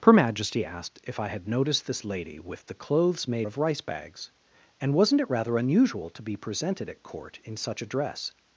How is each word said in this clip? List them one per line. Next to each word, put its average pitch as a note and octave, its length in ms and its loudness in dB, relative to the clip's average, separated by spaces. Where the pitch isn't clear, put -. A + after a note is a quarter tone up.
Her A3+ 100 12
Majesty A2+ 520 4
asked F2 380 -12
if - 160 -6
I G#2+ 80 -2
had F#2 200 -8
noticed C3+ 380 0
this - 180 -4
lady E2+ 360 -6
with E2+ 260 -12
the - 80 -10
clothes E3 540 0
made A#2 200 -2
of G#2+ 100 -8
"rice D3+ 240 0
bags," D#2+ 500 -10
and C#3 140 2
wasn't G#3+ 260 4
it C4+ 80 -4
rather A#2 280 0
unusual B2+ 540 2
to - 120 -16
be G#2 140 -6
presented A2+ 520 -6
at - 140 -14
Court - 400 -12
in A2 140 -10
such - 260 -6
a G#2+ 40 -8
dress. B2+ 460 -4